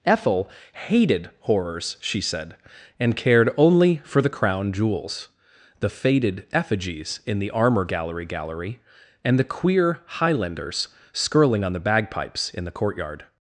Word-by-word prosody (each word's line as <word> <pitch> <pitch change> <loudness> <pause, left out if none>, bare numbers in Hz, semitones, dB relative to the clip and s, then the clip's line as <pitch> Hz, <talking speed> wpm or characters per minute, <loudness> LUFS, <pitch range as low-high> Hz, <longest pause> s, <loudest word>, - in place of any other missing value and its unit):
Ethel - - +2 0.2
"hated 215 - +2
horrors," 85 -5 -2
she - - -2
said, - - -4 0.4
and 120 -2 +2
cared 115 0 +5
only 175 +3 +6
for 140 -1 0
the 140 0 +2
crown 95 +1 -1
jewels, 105 +1 -3 0.5
the 105 - -1
faded 110 -5 0
effigies 95 - -3
in 105 - -2
the 100 +1 -4
armor 115 -4 +3
gallery 85 -1 -5
gallery, 85 +6 -8 0.5
and 125 +1 +4
the 130 - +3
queer 170 +3 +1
Highlanders 155 - -2 0.2
skirling 135 -10 +3
on 90 -1 -3
the 90 0 -7
bagpipes 110 0 0
in 90 - -9
the 90 - -9
courtyard. 105 +2 -5
110 Hz, 140 wpm, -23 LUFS, 90-140 Hz, 0.5 s, only